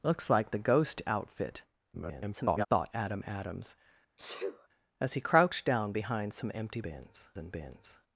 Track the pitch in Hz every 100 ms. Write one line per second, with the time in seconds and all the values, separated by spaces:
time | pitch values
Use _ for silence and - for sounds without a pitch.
0 | 156 165 - 110 110 104 110 131 156 -
1 | - 107 - - 64 - - _ _ 87
2 | 82 71 104 104 117 87 104 101 - 113
3 | 101 101 - 101 90 92 - - _ _
4 | _ - - - 98 - _ _ _ _
5 | 131 135 - 160 175 - - 120 104 104
6 | 101 113 104 - 113 110 110 117 101 69
7 | - - - - 82 87 69 - - -
8 | _